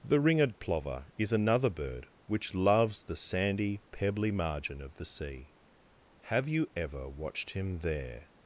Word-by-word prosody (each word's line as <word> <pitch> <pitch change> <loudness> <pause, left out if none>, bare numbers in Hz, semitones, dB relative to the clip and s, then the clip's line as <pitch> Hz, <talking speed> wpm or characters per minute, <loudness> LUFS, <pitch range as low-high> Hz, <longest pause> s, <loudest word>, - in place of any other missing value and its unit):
The 145 - +5
Ringed 150 - +5
Plover 75 -5 -3
is 110 -2 0
another 115 +4 +5
bird 65 - -7 0.2
which 105 -2 -2
loves 100 +3 +5
the - - -7
sandy, 100 +2 +1
pebbly 105 +2 0
margin 75 -7 -2
of 70 -1 -13
the - - -9
sea. 70 -3 -5 0.7
Have 130 - +1
you 155 0 +1
ever 70 -6 -5
watched 75 +3 -5
him 95 -2 -4
there? 75 -6 -5
95 Hz, 150 wpm, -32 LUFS, 75-110 Hz, 0.7 s, The